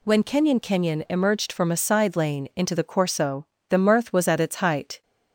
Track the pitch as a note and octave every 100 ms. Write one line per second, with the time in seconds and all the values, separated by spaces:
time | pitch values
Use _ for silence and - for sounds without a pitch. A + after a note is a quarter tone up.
0 | - G#3+ G#3 C#4+ D#4 B3 - F#3+ E3+ D#3
1 | - F3+ F#3+ G#3+ - - E3+ E3+ - G#3+
2 | G#3+ E3+ D#3 C#3+ C#3 - F3+ E3+ - -
3 | F3+ - C#3+ C#3 - _ _ F#3+ G3 A3+
4 | A#3 F#3 F3 D#3+ D#3+ - F#3 D3 - -
5 | _ _ _